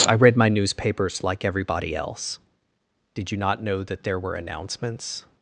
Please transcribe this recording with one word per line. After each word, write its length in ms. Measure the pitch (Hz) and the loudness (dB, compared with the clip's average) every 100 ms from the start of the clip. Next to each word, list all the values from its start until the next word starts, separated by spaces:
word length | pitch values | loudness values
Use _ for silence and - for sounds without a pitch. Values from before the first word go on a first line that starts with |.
| - | 4
"I 60 | |
read 220 | 113 123 | 8 8
my 140 | 120 110 | 8 4
newspapers 720 | 104 98 - 110 101 92 - | 4 0 -2 -4 -2 -4 -2
like 220 | 95 92 | -4 -2
everybody 500 | 101 95 92 85 82 | -2 -2 -2 -2 -2
else. 440 | 78 - - - - _ _ _ _ _ _ _ | -4 -6 -8 -10 -10 _ _ _ _ _ _ _
Did 180 | - 95 | -8 -4
you 60 | 104 | -2
not 240 | 98 104 | 0 0
know 220 | 110 98 | -2 -2
that 220 | 101 92 | -4 -6
there 160 | - 92 | -4 -4
were 160 | 92 | -4
announcements?" 920 | 87 87 80 87 - 120 113 - - - _ | -6 -8 -10 -10 -8 -8 -8 -10 -12 -16 _